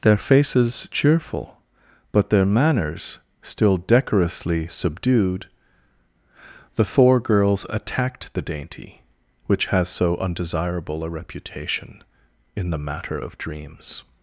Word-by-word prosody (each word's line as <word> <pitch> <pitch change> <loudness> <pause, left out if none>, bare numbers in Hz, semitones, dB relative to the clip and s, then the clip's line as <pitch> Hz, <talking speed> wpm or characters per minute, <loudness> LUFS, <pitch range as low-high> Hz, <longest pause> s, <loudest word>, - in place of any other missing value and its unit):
Their 105 -1 +6
faces 125 -1 +3
cheerful, 155 +2 0 0.5
but 105 -1 +2
their 100 -3 +5
manners 110 - +1 0.2
still 100 -3 +2
decorously 90 -5 +1
subdued, 95 +2 0 1.3
the - - +3
four 130 -1 +6
girls 100 -3 +2
attacked 125 +3 -3
the - - -3
dainty 75 -2 -10 0.5
which - - +3
has 90 -2 +1
so 90 -2 +2
undesirable 85 -3 -3
a 80 - -4
reputation 80 -1 -7 0.5
in 95 -4 -4
the 80 - -2
matter 75 0 -6
of - - -9
dreams. 75 -2 -9
95 Hz, 110 wpm, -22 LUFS, 85-120 Hz, 1.3 s, Their